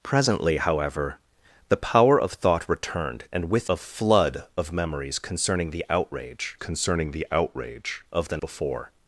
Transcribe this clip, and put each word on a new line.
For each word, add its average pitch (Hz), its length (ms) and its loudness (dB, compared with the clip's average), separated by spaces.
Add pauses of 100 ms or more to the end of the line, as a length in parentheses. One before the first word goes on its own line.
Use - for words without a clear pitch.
Presently, 117 540 2
however, 73 600 -2 (500)
the - 80 4
power 127 420 6
of - 140 -2
thought 87 340 2
returned 76 640 -4
and 85 180 -4
with 113 200 0
a 90 80 2
flood 90 680 2 (120)
of 80 160 -4
memories 76 460 -4
concerning 87 520 -2
the 85 200 -6
outrage 69 680 -4
concerning 82 560 -2
the 78 220 -6
outrage - 800 -4
of 85 160 -2
the 85 120 -4
before. 67 520 -6 (160)